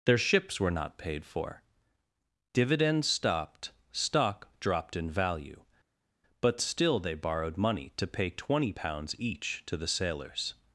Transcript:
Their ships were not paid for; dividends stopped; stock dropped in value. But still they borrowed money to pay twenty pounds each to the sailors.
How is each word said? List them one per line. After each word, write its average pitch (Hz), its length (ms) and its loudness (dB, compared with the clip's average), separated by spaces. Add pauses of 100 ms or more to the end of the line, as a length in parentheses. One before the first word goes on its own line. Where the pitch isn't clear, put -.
Their 120 120 8
ships - 420 2
were 92 120 4
not 78 260 -4
paid 76 280 -6
for; - 360 -6 (920)
dividends 151 540 2
stopped; - 640 -2 (200)
stock - 560 0 (120)
dropped 87 360 0
in 82 160 -2
value. 80 540 -2 (760)
But 120 180 4
still 160 400 2
they 85 160 -2
borrowed 80 420 -2
money 95 380 0
to 95 120 -2
pay 92 220 -2
twenty 139 440 -2
pounds 76 480 -6
each - 480 -6
to 87 100 -4
the 80 120 -4
sailors. 78 680 -4 (200)